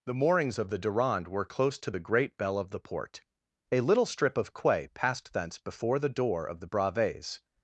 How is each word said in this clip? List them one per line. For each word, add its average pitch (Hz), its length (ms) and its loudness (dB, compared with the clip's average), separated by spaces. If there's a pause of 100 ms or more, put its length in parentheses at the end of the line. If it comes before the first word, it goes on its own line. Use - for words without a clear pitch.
The 127 100 -4
moorings 147 420 4
of 104 120 -2
the 104 100 -2
Durande 104 480 0
were 95 180 -2
close 135 340 0
to - 120 -6
the 95 100 -4
great 113 400 0
bell 98 220 0
of 92 100 -6
the 95 100 -8
port. - 420 -8 (500)
A 127 100 4
little 208 260 4
strip - 300 0
of 113 160 -2
quay 85 400 2
passed - 400 -4
thence 85 260 -4
before 117 400 -2
the 143 100 0
door 113 380 -2
of 85 120 -8
the 90 80 -12
Bravées. 98 760 -2 (240)